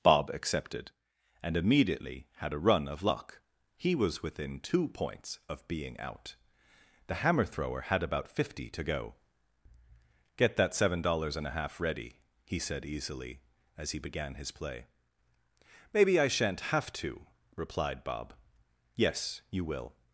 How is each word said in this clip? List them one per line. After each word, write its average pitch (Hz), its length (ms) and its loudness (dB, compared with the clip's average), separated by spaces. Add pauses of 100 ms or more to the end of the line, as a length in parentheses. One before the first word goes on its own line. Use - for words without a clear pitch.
Bob 73 300 8
accepted, - 580 -4 (520)
and 82 120 -2
immediately 85 720 2 (100)
had 78 160 -6
a 76 60 -4
run 82 280 4
of 78 160 -8
luck. - 380 -4 (360)
He 180 180 0
was 101 280 0
within 71 360 -8
two 170 300 0
points - 600 -8
of - 200 -10
being 69 320 -6
out. - 360 -12 (720)
The - 80 -4
hammer 151 300 4
thrower 65 360 -4
had 90 220 0
about 71 260 -2
fifty - 400 -4
to 80 140 -8
go. 67 320 -4 (1200)
"Get 120 180 4
that 92 180 4
seven 87 280 2
dollars 80 340 0
and 76 100 -4
a 65 60 -6
half 73 280 -6
ready," 67 400 -4 (240)
he - 160 -4
said 69 260 -6
easily 67 560 -8 (340)
as 78 160 -8
he 82 60 -6
began 73 380 -8
his 69 160 -10
play. 64 340 -10 (1040)
"Maybe 190 260 6
I 143 100 6
shan't 104 440 0
have 151 220 0
to," - 320 -8 (300)
replied 73 480 -4
Bob. 58 280 -6 (640)
"Yes, - 540 0
you 90 160 -4
will." 65 300 -6 (180)